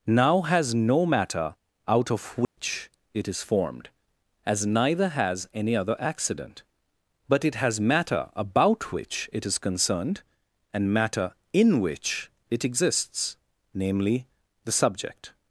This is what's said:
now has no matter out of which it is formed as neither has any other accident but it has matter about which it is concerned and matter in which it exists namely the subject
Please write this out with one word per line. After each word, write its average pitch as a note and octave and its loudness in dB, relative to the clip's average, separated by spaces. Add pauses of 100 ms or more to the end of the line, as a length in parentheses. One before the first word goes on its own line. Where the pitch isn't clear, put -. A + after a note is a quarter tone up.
now C3 4
has D#3 0
no A#2+ 2
matter F#2 0 (340)
out A#2+ 4
of - -4
which - -4 (240)
it G#2 -4
is F#2+ -8
formed D#2 -2 (580)
as G#2 0
neither C#3 2
has F#2+ -2
any A2 -2
other G#2 0
accident F2+ -6 (680)
but C#3 4
it B2 0
has A#2 0
matter A2+ 0
about C3 2
which - -8
it A2 -6
is G2 -2
concerned G2 -2 (500)
and G2+ 0
matter G#2+ 0 (180)
in F#3+ 6
which - -4 (180)
it A#2 -2
exists - -2 (380)
namely G2 0 (400)
the A2+ -4
subject - -2 (160)